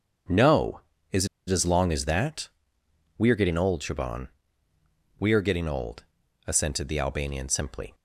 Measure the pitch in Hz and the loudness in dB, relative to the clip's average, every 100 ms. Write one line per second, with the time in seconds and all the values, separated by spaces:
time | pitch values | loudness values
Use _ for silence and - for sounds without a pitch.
0 | _ _ - 92 139 135 55 - _ _ | _ _ -2 4 6 4 2 -6 _ _
1 | _ 95 95 _ - 92 87 87 90 76 | _ -2 -2 _ -2 0 2 2 2 0
2 | 78 82 143 - - _ _ _ _ _ | 0 0 -2 -6 -16 _ _ _ _ _
3 | _ - 113 104 92 82 95 82 - 69 | _ 0 2 4 2 2 0 0 -6 -6
4 | 64 58 64 _ _ _ _ _ _ _ | -6 -6 -12 _ _ _ _ _ _ _
5 | _ _ 101 110 92 87 82 69 58 - | _ _ 2 2 2 0 -2 -4 -6 -10
6 | _ _ _ _ - - 78 71 69 73 | _ _ _ _ -2 0 0 -4 -4 -2
7 | 69 73 71 69 67 - 76 - - _ | -2 -2 -4 -6 -4 -4 -4 -8 -14 _